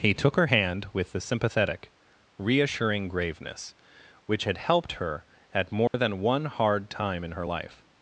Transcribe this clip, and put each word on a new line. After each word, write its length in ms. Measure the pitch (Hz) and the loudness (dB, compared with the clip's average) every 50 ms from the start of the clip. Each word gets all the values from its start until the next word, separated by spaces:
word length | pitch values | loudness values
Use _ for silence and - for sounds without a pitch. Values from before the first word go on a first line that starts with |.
He 140 | - 104 98 | 4 4 2
took 200 | - - 139 - | 4 2 4 4
her 120 | - 175 | 4 4
hand 420 | 143 131 110 98 90 90 98 101 98 - | 4 4 4 4 2 -2 -4 -6 -4 -2
with 180 | 95 90 - | -2 -2 -2
the 80 | - 92 | -4 -8
sympathetic, 720 | - - 123 113 - 113 - 113 101 87 82 - - - _ _ _ _ _ _ _ _ _ | -4 -2 -2 0 0 0 2 2 0 0 -2 -8 -12 -20 _ _ _ _ _ _ _ _ _
reassuring 720 | - 98 107 127 139 143 139 - - 113 110 104 101 98 90 | -4 0 2 2 2 2 0 -2 -2 -2 0 0 -2 -4 -4
graveness 640 | 90 90 87 85 82 - - 60 - - - - - _ _ - - - - - - - _ | -2 -2 -2 -2 -4 -8 -12 -12 -12 -12 -14 -16 -18 _ _ -20 -20 -20 -20 -20 -20 -16 _
which 200 | - 107 104 - | -4 -2 -2 0
had 100 | 107 92 | -4 -4
helped 380 | - - - 170 175 - - - | -2 2 2 2 2 2 -2 -8
her 320 | - 92 82 76 - - _ _ _ _ _ - | -6 -4 -6 -6 -6 -10 _ _ _ _ _ -2
at 200 | 101 95 - 110 | -2 -2 0 0
more 240 | 104 113 120 - | 2 2 2 2
than 240 | 120 123 110 101 92 | 2 0 0 0 0
one 240 | 95 113 127 143 156 | 2 2 2 2 -2
hard 440 | 147 - - 113 107 104 101 98 - | -6 -2 2 2 2 2 2 -2 -8
time 320 | - - 107 98 92 87 | -6 -4 -2 -2 -2 -4
in 100 | 87 82 | -6 -6
her 140 | 80 92 87 | -6 -6 -4
life. 400 | 82 85 82 - - - - _ _ _ _ | -4 -4 -6 -6 -10 -16 -20 _ _ _ _